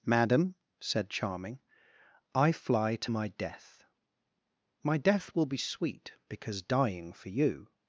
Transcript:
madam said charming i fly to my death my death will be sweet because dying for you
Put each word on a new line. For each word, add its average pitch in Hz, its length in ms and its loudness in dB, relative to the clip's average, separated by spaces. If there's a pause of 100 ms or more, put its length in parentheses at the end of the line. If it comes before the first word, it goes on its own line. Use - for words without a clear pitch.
madam 120 500 4 (240)
said 101 300 -4
charming 98 480 -6 (760)
i 147 160 6
fly 113 460 0
to - 140 -6
my 110 200 -2
death - 560 -10 (960)
my 151 140 0
death 190 400 2
will 160 80 4
be 135 260 -4
sweet - 440 -8 (120)
because 104 340 -8
dying 92 520 0
for - 160 -14
you 95 400 -2 (200)